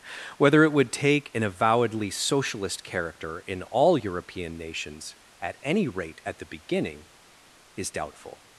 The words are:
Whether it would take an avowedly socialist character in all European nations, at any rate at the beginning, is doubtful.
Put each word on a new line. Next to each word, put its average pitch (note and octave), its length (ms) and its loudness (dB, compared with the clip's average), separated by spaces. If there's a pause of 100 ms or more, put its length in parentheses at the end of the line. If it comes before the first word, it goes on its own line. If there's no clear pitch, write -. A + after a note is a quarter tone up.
(360)
Whether D3+ 260 8
it D#3 100 6
would C3+ 180 4
take C#3+ 440 2
an A2 80 0
avowedly A2 640 2
socialist A#2+ 760 -2
character E2 560 -6
in F#2 240 -8
all D3 340 4
European F2 640 -6
nations, D#2+ 580 -12 (240)
at - 240 -8
any E3 240 0
rate F2 380 -8
at G2 140 -8
the E2+ 60 -12
beginning, E2 640 -6 (680)
is F#2+ 140 -6
doubtful. - 540 -10 (160)